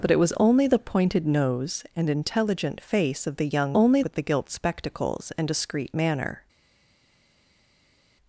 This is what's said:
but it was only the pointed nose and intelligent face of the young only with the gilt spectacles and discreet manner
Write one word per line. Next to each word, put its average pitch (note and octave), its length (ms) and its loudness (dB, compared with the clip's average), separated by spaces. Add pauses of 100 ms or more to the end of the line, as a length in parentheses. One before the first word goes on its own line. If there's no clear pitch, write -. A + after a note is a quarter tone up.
but F#3 80 0
it D#3+ 100 6
was E3 180 2
only B3 280 4
the B3+ 140 4
pointed F#3 480 0
nose C#3 560 -2 (120)
and E3 140 0
intelligent E3+ 720 -2
face D#3+ 460 -2
of D3 100 -6
the D#3 80 0
young C#3+ 320 0
only A#3+ 300 6
with - 120 -4
the D3+ 80 -2
gilt C#3 260 -2
spectacles - 880 -6
and D#3+ 100 -2
discreet D3+ 460 -4
manner D#3+ 500 -2 (1900)